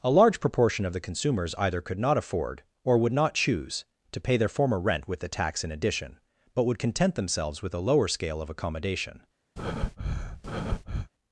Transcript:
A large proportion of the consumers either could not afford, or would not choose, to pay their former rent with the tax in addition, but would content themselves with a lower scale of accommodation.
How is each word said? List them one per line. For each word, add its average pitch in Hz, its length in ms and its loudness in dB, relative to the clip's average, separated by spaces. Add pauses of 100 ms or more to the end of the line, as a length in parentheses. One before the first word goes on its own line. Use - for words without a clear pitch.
A 131 60 0
large 190 300 8
proportion - 440 2
of 87 100 0
the 92 60 -4
consumers 90 600 -2
either 92 200 0
could 92 200 -6
not 135 180 2
afford, 76 460 -4 (200)
or 123 140 4
would 117 160 4
not 147 220 2
choose, - 500 -2 (260)
to - 80 -8
pay 127 160 2
their 107 140 4
former 127 300 2
rent 87 280 0
with 92 120 -4
the 90 100 -6
tax 82 340 -2
in 82 80 -4
addition, 78 480 -2 (360)
but 127 100 2
would 120 140 0
content 170 380 0
themselves 80 460 -4
with 85 120 -6
a 87 60 -4
lower 117 280 4
scale 80 320 -4
of 78 80 -6
accommodation. 82 760 -6 (2000)